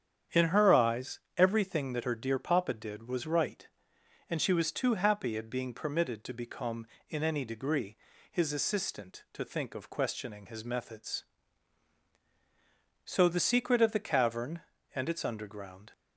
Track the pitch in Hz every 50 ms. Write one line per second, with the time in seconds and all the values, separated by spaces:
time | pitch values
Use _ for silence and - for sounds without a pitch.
0 | _ _ _ _ _ _ - 170 170 160 170 208 214 202 160 127 117 117 117 123
1 | 131 - - - _ _ _ - 180 190 202 220 196 180 - 156 139 131 123 123
2 | - 123 120 113 120 131 135 131 - - 170 185 180 - 123 110 110 107 104 107
3 | 113 117 127 123 131 156 165 170 147 104 - - - - _ _ _ _ _ _
4 | _ _ _ _ _ _ 170 160 - - 185 170 160 - - - - 254 226 185
5 | 180 214 208 208 - 123 107 107 110 113 120 127 127 127 120 - - 147 143 165
6 | 170 143 117 110 _ - 120 117 120 117 - - 131 120 113 117 113 _ - -
7 | _ _ - 151 151 160 156 147 131 107 113 107 131 139 160 143 107 98 - _
8 | _ _ _ - - _ _ - 165 143 147 143 - - - 196 - - - -
9 | 98 92 - - - _ - - 131 - - 165 135 120 - 110 - - - -
10 | 135 127 - - - 120 107 104 101 95 117 110 110 120 123 123 - - 113 107
11 | - - - - - _ _ _ _ _ _ _ _ _ _ _ _ _ _ _
12 | _ _ _ _ _ _ _ _ _ _ _ _ _ _ _ _ _ _ _ _
13 | _ - - - 180 175 165 175 - - 240 247 240 - 247 226 233 208 220 202
14 | - - - 135 123 117 113 117 120 139 170 165 - _ _ _ _ _ - 139
15 | 131 151 165 - - 127 113 107 110 101 104 104 98 95 92 95 104 110 - _
16 | _ _ _